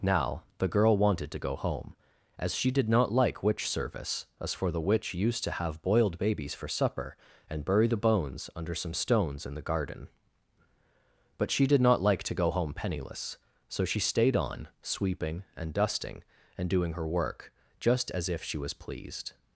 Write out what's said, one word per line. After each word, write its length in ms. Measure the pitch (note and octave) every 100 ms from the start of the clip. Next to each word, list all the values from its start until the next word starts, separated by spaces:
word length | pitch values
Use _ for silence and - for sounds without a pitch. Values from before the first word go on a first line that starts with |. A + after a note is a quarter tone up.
Now 420 | F#2+ F#2 B1+ D#2 - _
the 100 | F#2
girl 300 | G#2 A2 G2+
wanted 340 | G#2 F2+ C#2+
to 80 | D#2
go 160 | C2+
home 400 | C2+ F2+ C#2+ - - _ _ _ -
as 140 | -
she 160 | - C3+
did 180 | C3 A2
not 220 | A#2 B2+
like 320 | A#2 A2 -
witch 260 | G2+ G#2 -
service; 560 | E2 B1+ - - - - _
as 160 | -
for 160 | - F#2
the 100 | E2
witch 320 | E2 A2+ -
used 300 | F2 A2 A#2
to 80 | -
have 320 | - E2 D#2
boiled 340 | F#2 A2+ G#2+ E2
babies 380 | G#2 G#2 C#2+
for 120 | - D2+
supper, 480 | - B2+ - C2 - - - _
and 160 | D#2
bury 240 | D2 G2+ A2+
the 80 |
bones 540 | A2 A2+ G#2+ D2 E2+ -
under 180 | - E2
some 220 | E2+ E2
stones 500 | D#2+ - A2+ E2 C#2
in 80 | C#2+
the 80 | C#2+
garden. 460 | C#2+ D#2+ D2 - B1+ _ _ _ _ _ _ _ _ _ _ _ _ -
But 140 | G#2+
she 160 | - C3+
did 140 | C#3+
not 200 | B2 A#2+
like 220 | G2 G2
to 100 | -
go 160 | F2 E2+
home 240 | F2+ D#2+
penniless; 640 | D2+ F#2+ D2 - - - - _ _ _
so 160 | -
she 140 | F#2+ G#2+
stayed 360 | - - A#2+
on, 340 | A2 B1 - D2+ _
sweeping, 600 | - - F#2+ F2 D#2 E2+ -
and 160 | - E2
dusting, 520 | F2+ G#2 - - - - _ _ -
and 100 | F2+
doing 260 | F#2 F2
her 140 | E2 D#2+
work, 460 | E2+ C2+ - - _ _ _
just 300 | A#2 B2+ -
as 180 | F#2 F2
if 160 | E2
she 140 | - D2+
was 160 | C#2+
pleased. 600 | - - C2 G1+ - - _ _